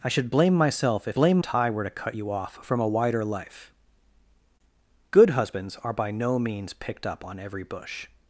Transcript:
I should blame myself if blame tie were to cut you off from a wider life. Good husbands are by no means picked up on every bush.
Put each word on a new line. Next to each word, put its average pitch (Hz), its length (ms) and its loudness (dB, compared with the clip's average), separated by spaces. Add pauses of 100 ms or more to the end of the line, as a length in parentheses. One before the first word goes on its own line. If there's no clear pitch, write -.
I 127 60 -2
should 127 200 0
blame 170 260 4
myself 135 520 0
if 113 120 -4
blame 175 260 4
tie 120 300 0
were 107 140 -2
to 95 80 -6
cut - 260 -8
you 104 160 -6
off 98 320 -8
from 120 180 -2
a 113 80 2
wider 113 360 0
life. 101 480 -8 (1400)
Good 208 200 10
husbands 113 520 -4
are 117 100 -4
by 107 180 -2
no 120 280 -2
means 104 360 -4
picked - 320 -10
up 90 180 -8
on 95 160 -14
every 98 240 -10
bush. - 420 -12 (240)